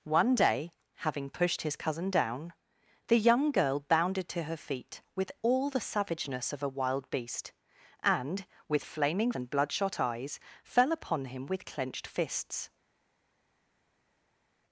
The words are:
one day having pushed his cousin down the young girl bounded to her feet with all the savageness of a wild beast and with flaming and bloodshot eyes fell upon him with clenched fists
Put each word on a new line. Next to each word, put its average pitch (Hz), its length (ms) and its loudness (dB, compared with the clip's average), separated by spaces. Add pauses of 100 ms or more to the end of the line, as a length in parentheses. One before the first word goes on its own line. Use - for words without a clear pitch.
one 170 300 4
day 151 380 4 (340)
having 139 240 -2
pushed - 320 0
his 151 140 -2
cousin 165 340 -2
down 147 440 0 (520)
the 233 140 4
young 247 320 6
girl 147 300 2
bounded 180 480 0
to 170 140 -4
her 151 140 -6
feet - 440 -8 (140)
with 190 160 -2 (120)
all 262 260 2
the 269 160 -2
savageness 147 720 -4
of 135 80 -6
a 139 80 -2
wild 131 400 -2
beast - 420 -6 (500)
and 175 440 0 (200)
with 147 160 0
flaming 175 540 0
and 123 120 -4
bloodshot 147 520 0
eyes 123 400 -4 (240)
fell 254 260 4
upon 147 360 -2
him 127 200 -8
with - 180 -4
clenched - 440 -6
fists - 600 -6 (2000)